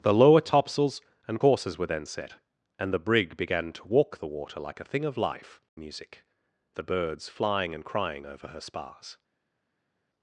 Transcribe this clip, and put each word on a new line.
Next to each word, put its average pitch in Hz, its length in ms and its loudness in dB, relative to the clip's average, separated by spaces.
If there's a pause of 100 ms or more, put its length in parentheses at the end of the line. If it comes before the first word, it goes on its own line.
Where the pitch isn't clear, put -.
The 104 120 6
lower 151 260 10
topsails 143 580 2 (280)
and 110 120 -4
courses 110 400 2
were 85 140 -4
then 78 140 -4
set, - 300 -12 (440)
and 95 140 -2
the 85 120 -2
brig 107 300 2
began 85 380 -2
to - 140 -18
walk 123 320 2
the - 80 -8
water 73 340 -10
like 73 180 -10
a - 60 -12
thing 143 180 -6
of 147 140 -6
life, 82 440 -6 (180)
music, - 460 -16 (500)
the - 80 -8
birds 80 460 -4
flying 98 440 -2
and 78 120 -10
crying 78 420 -4
over 71 220 -14
her 76 120 -12
spars. - 580 -14 (1040)